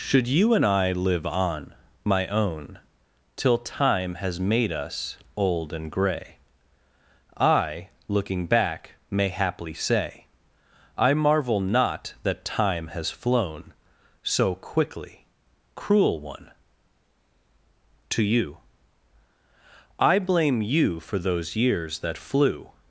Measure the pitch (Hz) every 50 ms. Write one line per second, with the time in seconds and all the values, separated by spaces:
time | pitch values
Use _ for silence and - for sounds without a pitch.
0 | - - - 135 120 123 131 165 202 233 233 196 131 104 98 98 95 92 92 90
1 | 92 92 90 85 76 82 73 92 95 87 80 76 71 - - - - _ _ _
2 | _ 104 98 95 95 92 101 110 107 95 82 78 73 - 92 - _ _ _ _
3 | _ _ _ _ _ _ _ - - 135 120 117 - - - - 143 135 110 92
4 | 92 90 87 87 95 92 87 85 92 98 107 120 120 92 82 76 71 76 - -
5 | - - - - - - _ - 101 95 87 82 82 73 80 80 80 78 - 95
6 | 98 98 85 - - - - _ _ _ _ _ _ _ _ _ _ _ _ _
7 | _ _ _ _ _ _ - - 127 151 160 127 87 76 76 82 92 - _ _
8 | _ - 101 101 95 - 95 90 87 85 117 117 104 87 80 - - - - _
9 | _ _ 98 101 98 95 87 95 98 90 - - 85 80 80 - - - 120 107
10 | 85 76 - - _ _ _ _ _ _ _ _ _ _ _ _ - _ _ -
11 | 117 131 147 156 151 147 151 156 135 127 113 101 98 95 107 127 123 95 80 -
12 | - - - - - 101 90 - - - - - 107 98 90 85 82 80 - 85
13 | 80 - - - - 123 127 120 98 80 78 78 - 87 - _ _ _ _ _
14 | _ _ _ _ _ - - - 117 95 90 - - - - 160 147 - - 85
15 | 80 80 - - _ _ _ _ _ _ _ _ _ _ _ - - - 202 214
16 | 185 123 87 78 73 73 69 - - - - _ _ _ _ _ _ _ _ _
17 | _ _ _ _ _ _ _ _ _ _ _ _ _ _ _ _ _ _ _ _
18 | _ _ - - 110 101 113 120 95 73 76 - _ _ _ _ _ _ _ _
19 | _ _ _ _ _ _ _ _ _ _ _ _ _ - - - _ _ _ -
20 | 127 143 175 202 185 175 180 170 160 147 131 113 107 107 135 165 151 104 82 80
21 | - - - 95 87 95 90 85 82 - - 110 120 127 107 87 82 80 78 -
22 | - 85 80 - - - - 139 143 123 80 71 65 - _ _ _ _